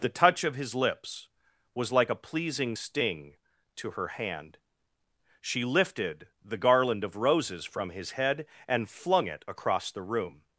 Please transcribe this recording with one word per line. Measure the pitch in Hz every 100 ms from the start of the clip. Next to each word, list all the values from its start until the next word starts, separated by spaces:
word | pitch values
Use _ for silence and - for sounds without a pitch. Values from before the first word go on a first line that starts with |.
The | 123
touch | - 175 175
of | 165
his | 135 131
lips | 127 127 82 - - - _ _ _ _
was | 123 117
like | 127 120
a |
pleasing | 113 - 160 165 139 123
sting | 113 - 147 117 80 71 _ _ _ _ -
to | -
her | 95 87
hand. | - 107 80 78 - _ _ _ _ _ _ _ _
She | - 127
lifted | 123 156 180 - 92 76 - _
the | 104 107
garland | 123 127 127 104
of | 98
roses | 98 127 165 - 87
from | - - 95
his | 90 87
head | - 135 147 151 - -
and | 123 107
flung | - 175 185 98
it | 73 -
across | 95 117 92 -
the | 101
room. | 92 113 90 76 _